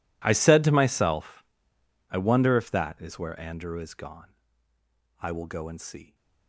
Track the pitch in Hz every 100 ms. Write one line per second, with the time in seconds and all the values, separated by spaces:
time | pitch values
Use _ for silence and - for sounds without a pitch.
0 | _ _ 110 110 - 156 151 143 131 -
1 | 87 78 - - _ _ _ _ _ _
2 | _ 95 98 127 131 120 - 95 78 -
3 | 80 - 82 82 82 82 87 85 80 -
4 | 73 78 - _ _ _ _ _ _ _
5 | _ _ 85 85 82 85 80 82 - -
6 | - _ _ _